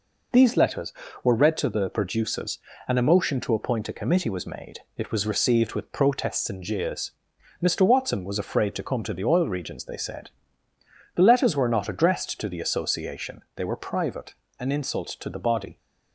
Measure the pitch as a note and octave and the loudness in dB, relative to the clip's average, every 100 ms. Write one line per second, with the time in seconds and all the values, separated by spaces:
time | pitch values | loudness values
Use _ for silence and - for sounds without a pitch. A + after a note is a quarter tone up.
0 | _ _ _ B3 C4 - - - E2+ - | _ _ _ 6 6 6 2 2 -8 -12
1 | - - B2+ A2+ D3+ D#3 C3 G#2+ G2 - | -18 -2 2 6 4 4 -2 0 0 -2
2 | F#2+ A2 A2 - - - - - - B2+ | -2 0 -2 -4 -6 -8 -12 -12 -2 2
3 | B2 F3+ - C3 - A2 - A2+ G#2+ - | 4 4 4 -2 0 -2 0 -2 -4 -4
4 | G#2+ F3+ A#2 F#2 F2 D#2+ - - _ - | 0 0 0 -4 -6 -10 -12 -16 _ -8
5 | A2 A2 G#2 - - A#2 A2 G#2 - - | -4 -2 -2 0 2 2 2 -2 -8 2
6 | C#3 C3+ A2 - - F#2+ F#2 G#2 E2 D2+ | 2 2 -4 -4 -6 -6 -4 -2 -2 -4
7 | - _ _ _ _ _ F3 - F#3+ C4 | -10 _ _ _ _ _ -2 2 4 4
8 | B3+ G#2+ F#2 G2+ - A#2+ G#2 - - B2 | 2 -4 -4 -6 0 0 0 -2 -4 -4
9 | G#2 F2+ G#2+ F3 C#3+ F#2 F2 D#2 - - | -4 -2 2 2 2 -2 -6 -12 -10 -8
10 | - - - _ _ _ _ _ _ - | -8 -10 -14 _ _ _ _ _ _ -20
11 | _ - F#3+ B3 B3 C#3+ B2 A2+ G2 G2 | _ 4 6 6 4 2 2 0 -2 2
12 | E3+ F#3 - - G2+ F2 E2 - D#2 - | 2 2 -6 -6 -6 -4 -2 -2 -2 -4
13 | D#2 C#2+ - - _ - F#2 A#2+ - F#3 | -6 -8 -10 -12 _ -6 -4 -4 -4 -2
14 | D#3 - - _ _ _ B2+ D3 - G2+ | -2 -4 -12 _ _ _ -4 -2 -2 -4
15 | F2 - G#2+ F#2 A#2 A2+ F#2+ - _ _ | -6 -8 -8 -2 0 0 -4 -14 _ _
16 | _ | _